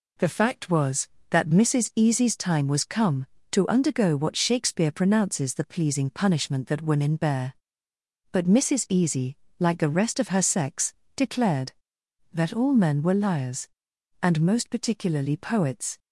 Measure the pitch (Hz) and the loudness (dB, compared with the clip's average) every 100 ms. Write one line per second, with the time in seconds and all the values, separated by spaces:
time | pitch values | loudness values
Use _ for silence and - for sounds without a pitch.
0 | _ _ 175 - 214 - - 165 139 131 | _ _ -2 2 0 0 -2 0 0 -2
1 | - - _ 170 160 170 233 262 220 - | -8 -14 _ 0 4 4 4 0 -2 2
2 | 220 220 240 - 180 156 139 143 - 214 | 2 4 0 0 -2 0 0 -2 -2 -2
3 | 214 135 135 - _ - 180 247 285 - | 0 0 -6 -16 _ -2 2 2 0 0
4 | 190 143 156 - - 247 - - 156 - | 0 0 -2 -2 -2 -2 -2 -2 -2 0
5 | 185 220 190 - 135 - - - 156 139 | 2 2 0 -2 -4 -4 -6 -2 -2 -2
6 | 135 - 202 156 - 139 123 147 160 147 | -4 0 0 0 -2 -4 -2 -4 0 0
7 | 143 156 156 135 131 - _ _ _ _ | 0 0 0 -2 -4 -10 _ _ _ _
8 | _ _ _ 190 180 220 - 277 - 185 | _ _ _ -2 4 2 2 -2 0 0
9 | 170 135 127 - - _ 175 170 156 170 | 2 -2 -4 -8 -20 _ -2 2 0 0
10 | 226 - 240 190 - 190 139 - - _ | 0 -2 -2 0 0 -2 -4 -4 -8 _
11 | _ - 269 - 226 139 131 _ _ _ | _ -6 -4 0 0 0 -4 _ _ _
12 | _ _ _ 160 165 226 269 254 165 143 | _ _ _ -4 -2 0 2 4 4 2
13 | 165 196 202 160 127 127 - _ _ _ | 2 0 0 -2 -4 -8 -14 _ _ _
14 | _ _ 180 160 165 233 - 240 - 214 | _ _ 0 2 2 0 -2 -6 -4 -4
15 | - 151 139 151 - 226 143 120 - - | -2 -2 -2 -4 -2 -2 -2 -4 -10 -12
16 | _ | _